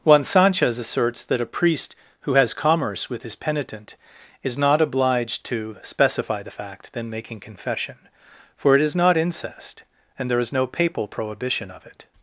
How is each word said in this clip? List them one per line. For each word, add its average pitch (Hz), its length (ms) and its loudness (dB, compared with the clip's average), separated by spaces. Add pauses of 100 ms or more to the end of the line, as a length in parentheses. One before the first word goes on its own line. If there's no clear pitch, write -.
Juan 147 200 8
Sanchez 175 560 4
asserts 120 440 -2
that 123 180 -2
a 120 40 0
priest - 500 -2 (260)
who 143 120 -2
has 127 220 4
commerce 151 540 0
with 117 120 -6
his 110 140 -10
penitent 131 600 -6 (460)
is 123 160 -4
not 143 240 4
obliged 127 640 0
to 110 380 -6
specify 120 580 0
the 98 80 -12
fact 98 460 -14
then 117 160 -6
making 110 320 -10
confession, 117 560 -6 (580)
for 139 220 4
it 139 40 4
is 151 140 0
not 175 220 4
incest - 680 -6 (340)
and 127 140 -4
there 120 80 2
is 120 140 -2
no 131 140 0
papal 147 420 -2
prohibition 107 600 -6
of 90 160 -18
it. - 200 -20 (180)